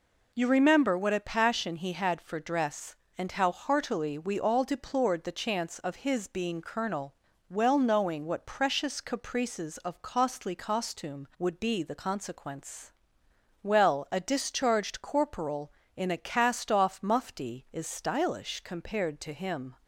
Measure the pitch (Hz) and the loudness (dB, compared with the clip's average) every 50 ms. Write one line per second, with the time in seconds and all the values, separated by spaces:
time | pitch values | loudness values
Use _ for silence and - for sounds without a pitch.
0 | _ _ _ _ _ _ _ 233 247 240 262 269 269 302 311 302 269 208 180 180 | _ _ _ _ _ _ _ 0 4 4 6 8 8 8 8 8 6 4 2 2
1 | 196 208 208 208 202 - - 226 220 233 233 - - 180 170 156 175 185 170 165 | 2 0 0 0 _ -2 2 4 4 4 2 0 -4 -4 -6 -4 -4 -6 -4 0
2 | 196 185 170 160 - - 175 160 - - 170 170 156 147 - - - - - _ | 0 0 0 -2 -6 -8 -8 -8 -6 -2 0 0 0 -2 -4 -10 -14 -16 -18 _
3 | _ _ _ - 185 180 - 196 190 180 180 - - - 277 294 285 - 240 170 | _ _ _ -8 -8 -6 0 2 2 2 2 -2 0 0 2 2 2 0 -2 0
4 | 156 151 143 151 160 190 202 - - 208 226 254 269 - 285 262 - - - 269 | 0 -2 -4 -4 -4 -2 -2 0 2 2 2 2 2 0 -2 -6 -4 -4 0 2
5 | 254 208 175 165 - 175 170 - - 240 208 180 170 165 - - - 180 180 - | 2 2 2 0 -2 -8 -8 -4 -4 -2 0 0 -2 -4 -8 -6 -6 -6 -6 -4
6 | - 277 269 233 196 - - 190 180 175 170 165 165 - - 226 226 220 180 147 | -2 -2 -2 -2 -4 -6 -6 -4 -4 -4 -4 -6 -8 -8 -6 -4 -4 -2 -4 -4
7 | 139 143 _ _ _ _ _ _ _ _ 180 208 226 247 277 285 262 233 214 214 | -6 -8 _ _ _ _ _ _ _ _ -2 2 4 4 6 6 6 6 4 4
8 | 202 175 160 151 151 160 170 - _ - - - 269 277 - - - 277 - - | 4 0 -2 -4 -2 -4 -4 -4 _ -12 -2 -2 0 0 0 0 -2 -2 -6 -6
9 | _ - 254 208 - - - 240 247 233 - - 165 151 - - - 180 165 _ | _ -6 -8 -6 -6 -4 -2 -2 -2 -2 -4 -6 -8 -8 -8 -8 -10 -10 -10 _
10 | - - - 247 254 254 - - - 196 175 - - - 214 233 233 - - - | -16 -4 2 2 2 2 0 -6 -6 -8 -8 -6 -4 -2 -2 -2 -2 -6 -10 -10
11 | - 151 139 139 139 - _ _ 175 180 170 _ 214 226 233 190 156 - - - | -10 -10 -8 -10 -12 -14 _ _ -2 -2 -2 _ -2 -2 0 -2 -2 -6 -8 -6
12 | - 190 196 208 - - 165 - - 147 139 139 - - - - - - _ _ | -4 -4 -4 -4 -6 -10 -12 -10 -10 -10 -10 -10 -12 -14 -16 -16 -18 -20 _ _
13 | _ _ _ _ _ _ _ _ _ _ _ _ - 196 208 214 202 175 139 139 | _ _ _ _ _ _ _ _ _ _ _ _ -2 4 6 8 8 8 6 2
14 | 143 _ - 185 180 - 269 269 - - - - 269 240 226 214 190 - - - | -2 _ -2 -2 0 0 0 0 0 -4 -4 0 2 4 4 4 2 -2 -10 -12
15 | - - - 285 294 285 - - 165 143 147 147 147 - _ _ _ _ _ - | -10 0 2 2 2 0 -2 -6 -4 -4 -4 -4 -6 -10 _ _ _ _ _ -4
16 | 185 180 175 160 _ - - 240 233 247 233 - - - 226 202 190 185 - - | -2 -2 -2 -4 _ -2 2 2 4 4 2 -2 0 2 4 4 4 4 0 -4
17 | - 196 220 254 - - _ - 139 117 117 127 _ _ - 165 160 - - - | 0 0 0 0 0 -4 _ -8 -8 -8 -8 -10 _ _ -8 -8 -6 -6 -10 -4
18 | - 160 175 269 359 320 143 - - - - - _ - 185 170 - - - 214 | -4 -2 0 0 0 0 -2 -4 -8 -10 -10 -10 _ -10 -10 -10 -8 -6 -4 -2
19 | 185 160 151 - - 160 147 139 190 190 175 139 127 131 123 _ _ | -2 -2 -4 -6 -12 -12 -10 -6 -4 -4 -4 -4 -6 -10 -14 _ _